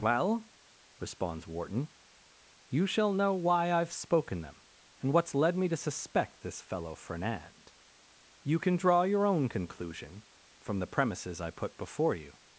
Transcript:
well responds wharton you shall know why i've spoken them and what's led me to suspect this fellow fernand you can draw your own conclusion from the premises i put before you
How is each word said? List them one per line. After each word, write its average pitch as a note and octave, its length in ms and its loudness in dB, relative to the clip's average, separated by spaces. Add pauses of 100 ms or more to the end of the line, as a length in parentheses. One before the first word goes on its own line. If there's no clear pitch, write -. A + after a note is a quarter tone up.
well C#3+ 500 2 (480)
responds E2 480 -4
wharton E2+ 460 -4 (720)
you D#3 180 2
shall G#3 280 2
know G3 200 2
why F3 380 2
i've E3+ 220 2
spoken - 480 0
them D2 220 -14 (360)
and C3+ 140 0
what's E3 220 2
led D#3+ 220 4
me F#3 120 0
to E3 80 0
suspect - 680 -4
this - 200 -8
fellow E2 340 -6
fernand - 800 -8 (680)
you D3+ 160 0
can F3+ 180 2
draw F3 280 6
your G3+ 220 2
own E3 220 4
conclusion F2 760 -6 (360)
from G2+ 200 -4
the F2+ 80 -2
premises F#2 520 -2
i E2 120 -6
put - 260 -6
before C3+ 380 -2
you D2 240 -14 (180)